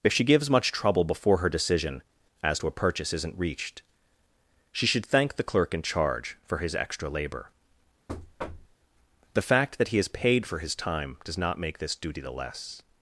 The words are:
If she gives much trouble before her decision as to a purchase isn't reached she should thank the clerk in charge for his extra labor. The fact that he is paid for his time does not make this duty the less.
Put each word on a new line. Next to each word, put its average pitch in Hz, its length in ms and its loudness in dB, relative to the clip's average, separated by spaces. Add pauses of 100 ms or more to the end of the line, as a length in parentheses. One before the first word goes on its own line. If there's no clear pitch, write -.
If - 100 6
she - 100 2
gives 143 260 4
much 127 220 4
trouble 92 320 2
before 87 340 4
her 87 120 2
decision 78 520 0 (420)
as 78 160 0
to 80 80 -2
a 76 40 0
purchase - 420 -2
isn't 80 240 -6
reached - 460 -6 (880)
she - 160 -2
should 113 180 0
thank 139 300 2
the - 80 -4
clerk - 300 2
in 82 80 -2
charge 69 560 -2 (100)
for 80 120 -2
his 85 160 -2
extra - 340 -6
labor. 71 420 -6 (1800)
The 104 80 2
fact 131 360 2
that 117 100 2
he 110 100 2
is 98 100 2
paid 123 380 2
for 85 120 -6
his 80 160 -6
time 76 500 -4
does 82 140 -6
not 87 200 0
make 82 200 -6
this - 180 -6
duty 76 240 -8
the 67 100 -10
less. 64 520 -10 (200)